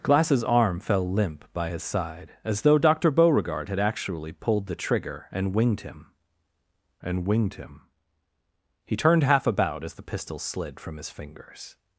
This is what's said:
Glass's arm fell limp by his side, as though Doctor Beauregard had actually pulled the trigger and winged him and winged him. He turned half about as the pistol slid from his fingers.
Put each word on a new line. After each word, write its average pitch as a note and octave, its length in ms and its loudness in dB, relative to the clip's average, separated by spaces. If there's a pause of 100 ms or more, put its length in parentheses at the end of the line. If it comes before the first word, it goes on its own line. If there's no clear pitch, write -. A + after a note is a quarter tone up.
Glass's C#3+ 400 4
arm A2+ 360 4
fell F#2 320 0
limp F#2 420 0
by E2+ 160 -2
his E2 160 -6
side, E2 480 -6 (140)
as G#2+ 160 -2
though D3+ 180 6
Doctor D#3 320 4
Beauregard A2 560 2
had G2 140 -2
actually F2 500 -4
pulled G#2 360 -2
the F2+ 100 -4
trigger D2 560 -4
and G2 220 -2
winged A2+ 260 2
him - 320 -16 (920)
and F2+ 240 -2
winged G#2+ 280 0
him. - 340 -16 (960)
He - 120 -4
turned E3 260 4
half C3+ 240 2
about E2+ 360 -2
as G2+ 100 -8
the - 80 -16
pistol - 380 -8
slid D#2 400 -8
from D#2 180 -12
his D2 120 -12
fingers. - 680 -16 (200)